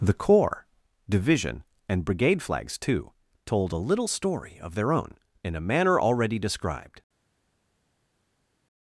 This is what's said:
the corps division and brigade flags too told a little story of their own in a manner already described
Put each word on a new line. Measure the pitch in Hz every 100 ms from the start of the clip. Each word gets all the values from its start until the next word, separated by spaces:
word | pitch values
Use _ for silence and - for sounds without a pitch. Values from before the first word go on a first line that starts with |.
the | 101
corps | - - 208 120 - _ _ _ _ -
division | 98 113 151 78 - - _ -
and | 92
brigade | 82 90 127 185
flags | - 69 - -
too | - 101 - _ _ _
told | - 107 92
a | 82 104
little | 208 233
story | - 196 156 - -
of | 82
their | 87 110
own | 156 - - _ _
in | 90
a | 80
manner | 85 147 185 180
already | 110 123 113 110
described | 104 - 90 71 - - _ _ _ _ _ _ _ _ _ _ _ _ _ _ _ _ _ _